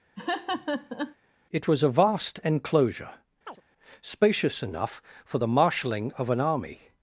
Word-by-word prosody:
It 160 -4 -3
was 155 -3 +4
a 150 - +6
vast 195 - +3
enclosure, 150 - +1 0.9
spacious 210 -1 +2
enough - - -6 0.2
for - - -3
the 120 - -1
marshalling 125 -4 +2
of 130 -2 -3
an 125 +1 +1
army. 155 +2 -3
150 Hz, 110 wpm, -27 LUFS, 125-160 Hz, 0.9 s, a